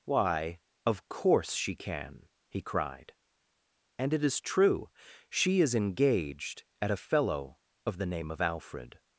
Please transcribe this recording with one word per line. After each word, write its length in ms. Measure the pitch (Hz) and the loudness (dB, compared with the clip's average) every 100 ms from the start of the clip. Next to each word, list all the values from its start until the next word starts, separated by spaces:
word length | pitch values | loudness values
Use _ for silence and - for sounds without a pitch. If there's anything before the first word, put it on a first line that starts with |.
"Why, 540 | - 139 95 82 80 85 _ _ | 2 2 2 0 -2 -8 _ _
of 220 | - 101 _ | 0 0 _
course 440 | - 190 135 - | -2 4 4 2
she 220 | - - | -4 -4
can!" 520 | - - 78 71 - _ _ _ | -6 -6 -6 -8 -16 _ _ _
he 120 | 98 | -8
cried." 520 | - 90 73 67 - _ _ _ _ _ _ _ _ - | -2 -2 -2 -8 -20 _ _ _ _ _ _ _ _ -6
And 140 | 139 | -2
it 100 | 151 | 0
is 180 | 143 - | 0 -2
true. 480 | - - 196 95 - _ - - _ | -2 4 4 4 -4 _ -20 -20 _
She 320 | - 185 190 | -2 2 4
is 140 | 147 | 4
engaged 880 | 117 101 92 139 107 73 71 - - _ _ | 2 0 2 2 2 -2 -8 -12 -12 _ _
at 100 | 101 | -2
a 60 | 101 | -2
fellow 640 | - 151 113 73 67 - _ _ | 0 0 2 -2 -4 -16 _ _
of 140 | - 90 | -8 -4
the 80 | 92 | -4
name 240 | 85 80 | -4 -6
of 100 | 80 | -2
Alfred." 600 | 87 82 - 71 64 - _ | -2 -2 -8 -12 -14 -20 _